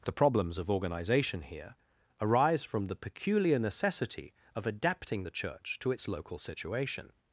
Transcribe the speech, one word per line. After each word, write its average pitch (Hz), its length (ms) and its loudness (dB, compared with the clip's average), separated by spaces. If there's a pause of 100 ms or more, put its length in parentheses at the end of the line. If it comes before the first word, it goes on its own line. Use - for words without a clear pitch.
The - 80 0
problems 104 460 4
of 85 100 -4
organization 92 760 0
here 78 320 -12 (440)
arise 131 440 4
from 101 240 -2
the 92 80 -4
peculiar 185 640 2
necessity 110 760 -2 (220)
of 107 100 -4
adapting 107 600 -2
the 87 80 -6
church - 500 -8
to 127 100 0
its - 160 -4
local 87 320 -6
situation. - 720 -6 (220)